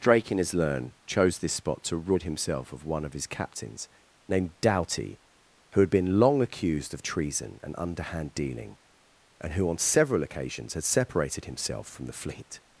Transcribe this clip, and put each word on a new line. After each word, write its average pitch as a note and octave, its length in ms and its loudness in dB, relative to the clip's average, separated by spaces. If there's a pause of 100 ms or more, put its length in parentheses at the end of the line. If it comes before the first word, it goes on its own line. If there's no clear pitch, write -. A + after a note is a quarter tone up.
Drake A#2 300 6
in G2+ 80 2
his F2+ 160 0
learn, C#2 380 0 (120)
chose F2+ 320 2
this E2 160 -4
spot - 300 -4
to - 120 -4
rid E2+ 280 2
himself D2+ 500 -4
of C2+ 100 -14
one D#2 220 -2
of C#2 80 -10
his C#2+ 140 -8
captains, - 600 -8 (400)
named F#2 320 0
Doughty, F#2 600 0 (540)
who G#2 60 6
had G2 120 6
been F#2 280 4
long C3+ 220 6
accused E2 540 -2
of C#2+ 80 -14
treason D2 580 -4
and - 160 -10
underhand E2 560 -6
dealing, G2+ 440 -6 (640)
and D#2 140 -6
who F#2 160 2
on E2+ 80 -2
several C3 460 4
occasions C2 500 -8
had D#2+ 100 -4
separated - 600 0
himself - 420 -8
from C2 200 -12
the B1 60 -10
fleet. - 480 -10 (200)